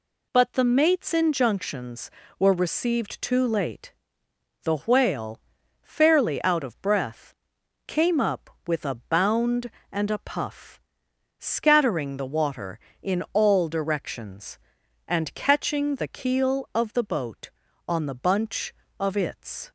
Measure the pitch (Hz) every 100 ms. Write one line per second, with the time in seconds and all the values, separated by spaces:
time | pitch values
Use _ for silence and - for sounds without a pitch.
0 | _ _ _ 247 247 - 247 247 320 370
1 | - 330 330 285 240 202 - 131 123 117
2 | - - - _ 196 180 180 - 240 233
3 | 214 - - 254 247 214 147 - - _
4 | _ _ _ _ _ _ - 156 - 254
5 | 240 131 110 113 _ _ _ _ _ -
6 | 311 311 202 143 185 175 131 - 196 208
7 | 123 - - _ _ _ _ _ - -
8 | 339 320 190 131 - _ - 170 147 123
9 | _ 165 196 226 240 240 233 - _ 196
10 | 208 214 - 180 123 - - - _ _
11 | _ _ _ _ - - 302 302 269 175
12 | 139 135 135 151 151 131 95 - _ _
13 | - 180 - 214 214 196 165 160 151 151
14 | - - 104 95 - - _ _ _ _
15 | - 170 160 - - 294 - 294 294 277
16 | 147 - 254 254 262 269 - 226 233 247
17 | 220 160 123 - - _ _ _ - 165
18 | 147 131 180 202 220 - - _ _ _
19 | 196 196 170 - - - -